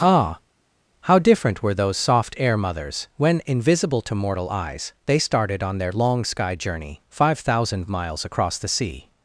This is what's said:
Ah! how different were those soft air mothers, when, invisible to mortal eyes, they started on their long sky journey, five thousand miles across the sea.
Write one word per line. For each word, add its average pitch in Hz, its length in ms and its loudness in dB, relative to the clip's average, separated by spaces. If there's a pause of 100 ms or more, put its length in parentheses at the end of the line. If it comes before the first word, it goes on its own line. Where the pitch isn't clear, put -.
Ah! 151 380 4 (640)
how 185 160 6
different 165 460 4
were 101 100 2
those 98 240 2
soft - 400 2
air 123 180 2
mothers, 80 520 -4 (100)
when, 160 300 2
invisible 135 540 2
to - 120 -6
mortal 98 360 -2
eyes, 85 440 -6 (140)
they 143 100 2
started 104 460 0
on 95 160 -4
their 92 120 -2
long 120 320 0
sky 92 300 -4
journey, 80 560 -8
five 151 300 0
thousand 113 480 -2
miles 87 360 -6
across - 360 -4
the 101 80 -8
sea. 80 400 -6 (160)